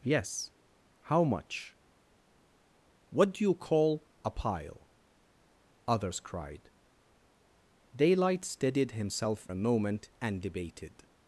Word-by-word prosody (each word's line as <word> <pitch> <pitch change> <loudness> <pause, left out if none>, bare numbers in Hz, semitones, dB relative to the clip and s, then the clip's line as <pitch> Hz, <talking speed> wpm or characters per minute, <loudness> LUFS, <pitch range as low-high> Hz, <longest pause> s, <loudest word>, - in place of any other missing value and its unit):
"Yes, - - 0 0.5
how 165 +3 +4
much? 130 - -3 1.3
What 190 +3 +5
do 195 - -2
you 195 -3 +6
call 155 -3 +2 0.2
a - - 0
pile?" - - -6 1.0
others 105 -6 +1
cried. - - -11 1.2
Daylight 185 +5 +5
steadied 135 -6 +1
himself 110 0 -2
a 90 - -7
moment 105 0 0
and 100 -6 -3
debated. 90 -4 -9
125 Hz, 95 wpm, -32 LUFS, 105-165 Hz, 1.3 s, you